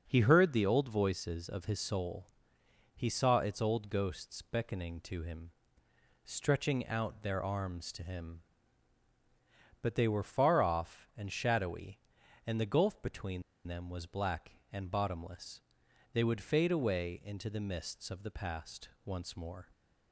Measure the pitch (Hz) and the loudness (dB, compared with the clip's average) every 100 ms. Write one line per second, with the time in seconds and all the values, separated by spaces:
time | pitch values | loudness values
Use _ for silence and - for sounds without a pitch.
0 | - 127 110 170 185 123 98 123 135 107 | 4 4 8 8 8 4 4 4 2 2
1 | 98 95 - 85 85 98 98 104 - 98 | 2 0 -4 -6 -4 -6 -2 -4 -2 -2
2 | 87 90 - _ _ _ _ _ _ - | -2 -8 -14 _ _ _ _ _ _ -4
3 | 120 - 131 123 90 - 110 117 104 101 | -4 2 4 4 2 0 0 0 0 0
4 | 98 - - - - 117 - 95 87 85 | 0 -4 -12 -16 -4 -4 -4 -6 -6 -8
5 | - 87 82 80 82 _ _ _ _ _ | -8 -6 -6 -8 -12 _ _ _ _ _
6 | _ _ - - - 139 - 131 - 113 | _ _ -14 -4 2 2 2 -2 0 -2
7 | 110 - 101 95 95 101 95 87 - - | -2 -4 -2 0 0 -2 -2 -6 -8 -10
8 | 85 90 82 82 _ _ _ _ _ _ | -6 -6 -8 -12 _ _ _ _ _ _
9 | _ _ _ _ _ _ - - 120 117 | _ _ _ _ _ _ -20 -4 -2 2
10 | 113 104 - - 143 165 95 85 85 - | 4 2 0 2 4 6 4 2 -2 -12
11 | - - 98 - 123 117 92 85 95 98 | -20 -10 -8 -2 2 2 0 -4 -10 -16
12 | _ _ _ - - 113 107 147 202 - | _ _ _ -12 -4 -2 2 4 4 0
13 | - - 98 92 - _ 85 87 87 87 | -8 -6 -6 -6 -8 _ -8 -6 -6 -8
14 | 85 98 98 85 - - _ 101 92 101 | -6 -2 -2 -2 -8 -20 _ -8 -2 -2
15 | 101 85 85 90 - - _ _ _ _ | 0 -4 -8 -12 -16 -18 _ _ _ _
16 | _ 117 117 110 - 151 170 170 117 90 | _ 0 2 0 2 2 2 2 2 2
17 | 87 87 101 101 104 104 101 87 - - | -2 -6 -8 -6 -6 -4 -2 -4 -6 -12
18 | - 92 104 - 95 82 - - - _ | -10 -8 -8 -6 -6 -6 -8 -16 -18 _
19 | - 92 87 - 82 92 - _ _ _ | -6 -6 -6 -10 -10 -10 -18 _ _ _
20 | _ | _